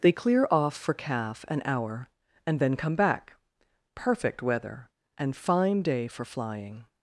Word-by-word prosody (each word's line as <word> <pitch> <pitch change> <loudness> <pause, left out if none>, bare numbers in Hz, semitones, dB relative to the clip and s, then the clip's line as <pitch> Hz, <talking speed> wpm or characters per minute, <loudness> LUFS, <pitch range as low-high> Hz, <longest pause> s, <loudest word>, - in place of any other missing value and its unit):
They 175 - +9
clear 245 +9 +5
off 150 -2 +4
for 160 - -1
calf 115 -6 -4
an 150 -2 -1
hour 120 -2 -3 0.4
and 155 -2 +1
then 135 -2 +3
come 160 +2 -1
back. 205 +2 +2 0.6
Perfect 245 -3 0
weather, 120 0 -3 0.3
and 135 -2 -2
fine 190 +5 +2
day 125 -8 0
for 120 0 -9
flying. 110 -2 -8
135 Hz, 155 wpm, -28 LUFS, 120-165 Hz, 0.6 s, They